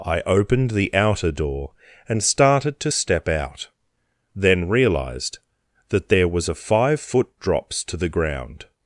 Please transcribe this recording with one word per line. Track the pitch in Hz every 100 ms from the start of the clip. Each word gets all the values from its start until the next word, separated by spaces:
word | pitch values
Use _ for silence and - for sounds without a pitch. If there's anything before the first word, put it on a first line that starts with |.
I | - 85
opened | - 95 104 123 131
the | 107 98
outer | 95 107 98 87
door | 73 73 69 69 _ _ - -
and | 110
started | - - 139 139 - -
to | -
step | - - 85 87
out, | 80 69 - - _ _ _ _ _ _
then | 101 95 90 87
realized | 113 123 76 65 62 - - _ _ _ _ _
that | 101 -
there | 95 90
was | 87 82
a |
five | 80 - 107 131 151
foot | - 127 - _
drops | 98 78 - -
to | - 82
the | 87
ground. | 85 80 69 62 76 - _